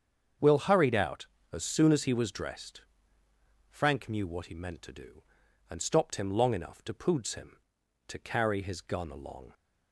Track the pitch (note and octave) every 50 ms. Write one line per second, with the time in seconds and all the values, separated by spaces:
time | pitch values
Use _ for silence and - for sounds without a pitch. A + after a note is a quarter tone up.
0 | _ _ _ _ _ _ _ _ C#3+ D3 D3 C#3 - - G3+ F#3+ D#3 B2 A2+ G#2
1 | F2+ C#2 C2 - - _ _ _ _ _ - - - - - - D#3 D#3 D3+ C#3+
2 | - C3+ B2 A2+ A#2+ F#2+ - - E2 C#2 - - - - _ - _ _ _ _
3 | _ _ _ _ _ _ _ _ _ _ _ _ _ _ _ - D3 D3 C#3+ A#2+
4 | - - A2 G#2+ G2+ E2+ E2 F2 E2+ - F2+ E2 F2 F2+ E2+ - - - B1+ -
5 | - - - - _ _ _ _ _ _ _ _ _ _ - E2+ - - - D#3+
6 | D#3 - - - G2+ G2 G2 A2 B2 B2+ A2+ F2 D#2+ D2 - - _ - G#2 _
7 | - - F3+ C3+ G#2+ - - - - - - _ _ _ _ _ _ _ _ _
8 | _ - - F#2+ _ - - A#2+ A2+ A2 G#2 G2 F#2+ G2 F#2 - _ - G2+ F2
9 | F2 D#2 C#2 C#2+ C2+ C#2 C2 C2 C2 A#1+ - _ _ _ _ _ _ _